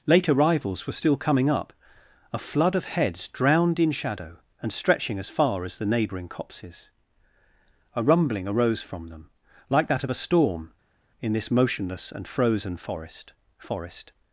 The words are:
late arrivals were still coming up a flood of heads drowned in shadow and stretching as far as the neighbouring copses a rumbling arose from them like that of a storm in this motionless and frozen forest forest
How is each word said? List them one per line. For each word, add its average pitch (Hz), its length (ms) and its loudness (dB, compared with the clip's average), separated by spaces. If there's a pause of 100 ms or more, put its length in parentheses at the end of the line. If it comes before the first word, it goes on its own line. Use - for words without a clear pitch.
late 175 220 4
arrivals 143 580 2
were 135 60 -6
still 151 220 2
coming 139 340 2
up 117 240 -2 (600)
a 113 60 -6
flood 165 340 0
of 185 120 -4
heads 117 420 -2
drowned 165 520 2
in 160 120 4
shadow 92 460 -8 (220)
and 113 140 -4
stretching - 460 0
as - 100 -8
far 110 340 0
as 90 140 -8
the 110 80 -4
neighbouring 101 420 0
copses - 640 -14 (1040)
a 117 80 -2
rumbling 123 440 4
arose 113 340 2
from 82 260 -10
them 78 220 -18 (400)
like 143 200 2
that 131 140 0
of 123 80 -4
a 123 100 -2
storm 95 520 2 (500)
in 110 120 0
this 110 180 -2
motionless 110 600 0
and 98 160 -10
frozen 107 500 0
forest - 560 -10 (240)
forest - 560 -10 (180)